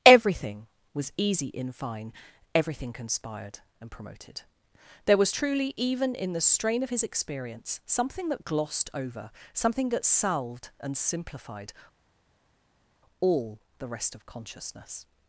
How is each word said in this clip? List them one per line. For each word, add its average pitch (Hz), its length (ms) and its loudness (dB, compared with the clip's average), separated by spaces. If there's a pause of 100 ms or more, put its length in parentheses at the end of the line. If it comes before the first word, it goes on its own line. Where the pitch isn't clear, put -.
Everything 156 600 8 (300)
was 143 200 -4
easy 202 340 0
in 127 220 -6
fine; 113 400 -8 (440)
everything 151 360 0
conspired 110 680 -10 (200)
and 113 120 -16
promoted: - 500 -14 (640)
there 202 120 8
was 196 140 4
truly 277 460 -2
even 254 400 0
in 185 160 -4
the 165 160 0
strain 233 380 2
of 247 60 -8
his 240 140 -2
experience - 840 -8
something 320 420 -2
that - 160 -4
glossed - 480 -2
over, 120 380 -8 (240)
something 247 340 0
that 233 160 -2
salved 131 640 -2 (120)
and 135 180 -4
simplified, 117 760 -8 (1500)
all 123 380 2 (220)
the 131 80 -8
rest 117 260 -6
of - 140 -18
consciousness. - 800 -14 (220)